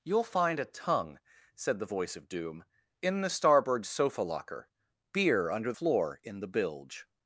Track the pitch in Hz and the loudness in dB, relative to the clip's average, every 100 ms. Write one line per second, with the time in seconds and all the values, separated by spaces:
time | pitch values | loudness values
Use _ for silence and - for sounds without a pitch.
0 | - 214 226 185 170 156 123 - - 147 | 2 0 2 0 2 0 -4 -6 0 0
1 | 82 69 _ - _ - - 104 101 98 | 0 -12 _ -20 _ -6 -2 -2 -2 -2
2 | 87 87 67 90 82 80 - _ _ _ | -4 -6 -8 -6 -6 -10 -18 _ _ _
3 | 185 196 190 - 165 143 131 123 101 - | -2 -2 -4 2 6 6 6 -2 -2 0
4 | 143 - 90 78 - 60 - _ _ _ | 0 0 -4 -4 -6 -14 -14 _ _ _
5 | _ 190 190 107 82 107 113 113 165 117 | _ 0 4 4 2 -2 -4 -2 2 2
6 | 78 71 117 101 98 110 90 71 67 - | 0 -4 -12 -10 -2 0 0 -4 -14 -18
7 | - _ | -18 _